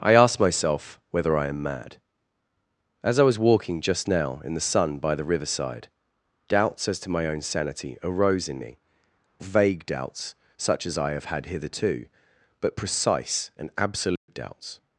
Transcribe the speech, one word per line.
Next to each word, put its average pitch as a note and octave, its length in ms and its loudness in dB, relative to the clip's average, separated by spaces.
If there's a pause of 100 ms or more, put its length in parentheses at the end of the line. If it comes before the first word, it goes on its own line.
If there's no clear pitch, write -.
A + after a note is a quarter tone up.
I G#2+ 120 8
ask A#2+ 240 8
myself E2+ 600 0 (120)
whether D#2+ 260 2
I C#2+ 100 0
am C#2+ 140 -4
mad. C2+ 360 -6 (1040)
As A#2+ 160 2
I C#3+ 40 8
was B2+ 140 6
walking G#2+ 440 4
just - 260 -2
now D2+ 360 0
in D#2 120 -4
the D#2+ 40 -4
sun D#2+ 380 0
by D2+ 160 -2
the D2 100 -4
riverside, C#2+ 640 -4 (580)
doubts - 400 0
as G2 140 -2
to - 80 -10
my E2 180 0
own D#2 140 -4
sanity C#2+ 600 -6
arose F#2 480 0
in C2+ 120 -8
me; A#1+ 200 -14 (640)
vague G2 440 2
doubts - 500 -8 (220)
such - 280 -2
as E2 120 -4
I D2 140 0
have D2 140 -6
had C#2+ 200 -6
hitherto, D2+ 600 -4 (520)
but - 160 -2
precise - 800 -2
and D#2 220 -10
absolute G2 560 -2
doubts. - 460 -14 (180)